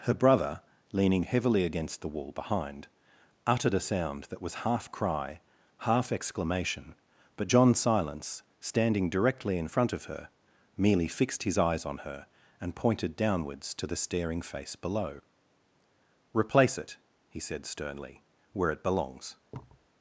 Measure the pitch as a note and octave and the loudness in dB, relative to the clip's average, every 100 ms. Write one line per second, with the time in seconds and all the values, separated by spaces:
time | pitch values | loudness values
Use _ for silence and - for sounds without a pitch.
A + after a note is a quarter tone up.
0 | - A#2 C3 B2+ C#2+ - _ _ _ G2 | 0 4 6 6 2 -6 _ _ _ 2
1 | G2 F#2 F2 B2 A#2+ G#2 F2 E2 D#2 - | 4 4 2 2 4 4 2 -2 -4 -6
2 | D#2+ D2+ C#2+ - - G2+ D2 C#2+ - _ | -6 -6 -8 -10 -4 -2 -4 -10 -18 _
3 | _ _ _ _ - A#2+ C#3 F#2+ - G2 | _ _ _ _ -2 0 2 0 0 -2
4 | D#2+ C#2+ - F#2+ F2+ - A2+ A#2 - - | -2 -6 -10 -10 -8 -4 -2 -2 -4 -4
5 | G2+ D#2 C#2 E2+ _ _ _ _ - A#2+ | -2 -2 -4 -10 _ _ _ _ 2 2
6 | B2 A2 - - E2+ F#2 E2+ - C2+ - | 2 -4 -4 -4 0 0 -2 -6 -12 -20
7 | _ _ _ - G2 B2 B2+ A#2 A#2+ A2 | _ _ _ -6 4 8 8 6 4 2
8 | D2+ D2+ - - _ _ - A2+ A2+ G#2 | 0 -6 -10 -14 _ _ -2 0 2 2
9 | F2+ F#2 A#2+ B2+ G#2 F2+ D#2+ - B2 D#2+ | 2 2 0 0 -2 -2 0 0 0 -2
10 | - D2 D2+ _ _ _ _ - G2+ G2 | -8 -12 -12 _ _ _ _ 2 4 6
11 | E2 - B2 - G2 F2+ E2+ D#2+ D2 C#2 | 2 0 -2 0 -2 2 2 0 -4 -8
12 | D2+ C#2 - _ _ _ F2 - A#2+ G#2+ | -10 -12 -14 _ _ _ -10 0 0 0
13 | F2 D#2+ A2 F#2 C#2+ C#2 - - - E2+ | -4 -2 0 0 -2 -8 -12 -8 -6 -6
14 | - F#2 E2+ E2 - C#2+ C#2 - E2+ G#2 | -4 -4 -2 -4 -6 -12 -12 -10 -4 -4
15 | E2+ C#2+ _ _ _ _ _ _ _ _ | -4 -10 _ _ _ _ _ _ _ _
16 | _ _ _ A2+ G#2+ C3+ B2+ - - - | _ _ _ 0 4 4 4 2 -10 -16
17 | _ _ _ E2+ - D2+ - - D2 C#2+ | _ _ _ -14 -8 -8 -8 -8 -8 -8
18 | C2 C2+ _ _ _ G2+ E2+ D2 F#2 F#2 | -14 -18 _ _ _ -2 0 0 0 0
19 | C2+ B1+ - - _ - - - _ _ | -2 -10 -16 -18 _ -16 -16 -20 _ _